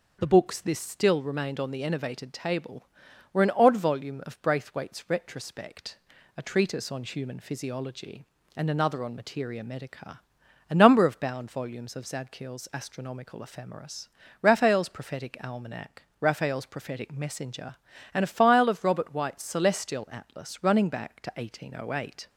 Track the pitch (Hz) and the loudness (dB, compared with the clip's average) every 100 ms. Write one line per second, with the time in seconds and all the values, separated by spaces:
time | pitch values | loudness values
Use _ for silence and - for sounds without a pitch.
0 | _ _ 165 185 - - 165 156 - - | _ _ 6 6 6 -8 -4 -4 -8 2
1 | 196 160 135 147 139 139 135 135 147 151 | 4 4 -2 -4 -4 -4 -6 -4 -4 -2
2 | 127 123 131 - 170 175 - 139 _ _ | -4 -8 -14 -8 -4 -4 -6 -16 _ _
3 | - - _ 190 196 - 240 233 165 139 | -20 -20 _ 2 4 8 8 8 0 0
4 | 139 135 147 - 160 147 - - 131 - | -4 -10 -12 -2 0 0 -2 -8 -8 -12
5 | - 170 - - - - - - - - | -4 -4 -4 -14 -12 -14 -14 -14 -18 -18
6 | _ - _ - - 196 196 135 - 135 | _ -20 _ -14 -2 0 0 -4 -8 -10
7 | 120 147 127 127 - 139 135 127 135 127 | -8 -8 -8 -10 -10 -8 -6 -6 -8 -10
8 | - - - _ _ - 156 151 156 143 | -16 -16 -20 _ _ -4 -2 2 0 0
9 | 120 117 - 147 123 117 113 127 131 - | -8 -10 -10 -8 -8 -8 -10 -10 -12 -16
10 | - - _ _ _ _ _ 165 214 254 | -18 -18 _ _ _ _ _ 8 10 10
11 | 165 - 131 127 120 135 123 120 120 131 | 6 2 -6 -6 -8 -8 -8 -10 -12 -12
12 | 127 135 131 - 131 127 - 135 - - | -10 -10 -10 -14 -12 -12 -10 -10 -10 -12
13 | 131 127 127 - 110 - 127 - 143 - | -12 -12 -14 -16 -14 -14 -14 -16 -14 -16
14 | - _ - _ 202 226 233 196 175 - | -16 _ -20 _ 4 6 4 4 0 -10
15 | - 139 127 - 127 123 117 117 - - | -10 -10 -10 -12 -12 -10 -10 -12 -14 -18
16 | _ _ 151 151 151 131 - 139 - 127 | _ _ 2 2 0 -2 -6 -14 -10 -10
17 | 117 139 147 - 131 - 131 131 _ - | -8 -8 -8 -8 -10 -10 -14 -16 _ -20
18 | - - 190 - 233 240 240 202 185 175 | -6 -2 -2 6 8 8 6 2 0 0
19 | - 147 143 - - 170 185 190 - 131 | -2 -4 -4 -6 -6 2 2 2 -6 -8
20 | 110 117 - - - - 185 214 190 123 | -8 -14 -14 -16 -16 -2 2 4 2 -2
21 | - - - - 117 - - 127 117 139 | -10 -12 -12 -10 -12 -12 -14 -12 -6 -6
22 | 123 - - | -6 -14 -20